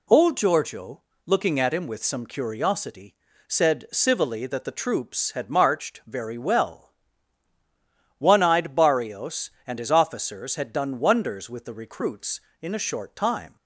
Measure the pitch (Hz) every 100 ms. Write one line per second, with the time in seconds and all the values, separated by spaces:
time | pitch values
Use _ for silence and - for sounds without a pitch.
0 | _ 262 339 277 202 165 - 101 95 143
1 | _ _ - 190 196 143 127 165 156 107
2 | - 127 117 - 120 110 165 202 - 95
3 | 101 _ _ _ _ - 165 143 - -
4 | 262 233 139 113 123 135 - - 247 196
5 | 120 - - 131 101 165 147 - - -
6 | - 127 113 120 135 233 101 78 _ _
7 | _ _ _ _ _ _ _ _ _ _
8 | _ _ 151 202 175 170 160 135 156 131
9 | 113 101 139 - - _ - 120 117 160
10 | 156 110 - 98 131 - 135 143 139 127
11 | 151 233 151 98 - 120 - 110 113 -
12 | 180 104 - - _ _ 165 208 - 120
13 | 98 - 220 220 85 _